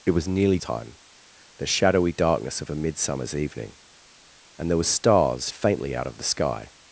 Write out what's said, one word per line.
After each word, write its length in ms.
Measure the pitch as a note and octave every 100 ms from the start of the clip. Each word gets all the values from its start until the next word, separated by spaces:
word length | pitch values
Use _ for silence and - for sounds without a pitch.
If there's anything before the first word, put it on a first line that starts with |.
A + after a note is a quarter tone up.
It 60 | -
was 160 | E2+ F2
nearly 300 | F#2+ G2 F#2
time, 380 | - A#1 A1+ A#1 - - - - - -
the 80 | -
shadowy 460 | - F#2+ F#2 F2
darkness 500 | E2+ E2 D#2+ A#1+ -
of 80 | -
a 60 | D2+
midsummer's 580 | D#2+ D2+ - C#2 A#1+
evening; 420 | D2 D2 A1+ G#1+ - - - - - - - - -
and 140 | E2
there 60 | E2+
were 80 |
stars 680 | E2 - A#2 G2+ C#2 B1 -
faintly 480 | - G2+ F2+ C#2 B1
out 100 | C2
of 120 | A1
the 60 |
sky. 480 | A#1 - C#2+ A1 G#1+ - -